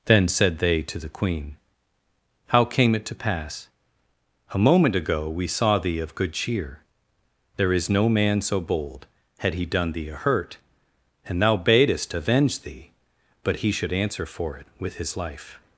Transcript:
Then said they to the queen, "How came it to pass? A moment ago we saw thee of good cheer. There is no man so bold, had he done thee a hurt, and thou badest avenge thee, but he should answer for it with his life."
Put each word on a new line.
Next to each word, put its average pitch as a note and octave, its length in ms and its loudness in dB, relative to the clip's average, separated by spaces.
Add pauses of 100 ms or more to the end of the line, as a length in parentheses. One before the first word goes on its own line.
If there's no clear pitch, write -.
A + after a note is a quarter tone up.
Then G2+ 220 6
said F2 320 0
they E2+ 240 2
to - 160 -10
the D#2 100 -10
queen, D#2 480 -4 (880)
"How A#2+ 180 4
came A#2+ 300 2
it G#2+ 100 -6
to - 100 -10
pass? D#2+ 540 -6 (800)
A - 80 -6
moment C3 380 6
ago D#2+ 340 -2
we F2 180 -4
saw G#2+ 300 0
thee E2+ 220 -2
of D#2+ 160 -8
good F2+ 180 -4
cheer. E2 500 -8 (720)
There F#2+ 160 2
is F2+ 160 0
no G#2 200 4
man G#2 320 2
so G2 200 -2
bold, D2+ 460 -6 (320)
had F2 160 -2
he F2+ 100 -4
done E2 280 -2
thee D#2+ 160 -6
a D2+ 60 -12
hurt, A#2+ 440 -2 (680)
and F2+ 180 -2
thou A2 140 4
badest A2+ 580 2
avenge A#2+ 480 0
thee, C#2 300 -16 (500)
but F2+ 140 0
he G#2+ 140 0
should F2 220 -4
answer F#2+ 320 -2
for D#2 320 -8
it C#2+ 100 -18 (120)
with F#2 180 -8
his - 200 -8
life." D#2+ 420 -10 (180)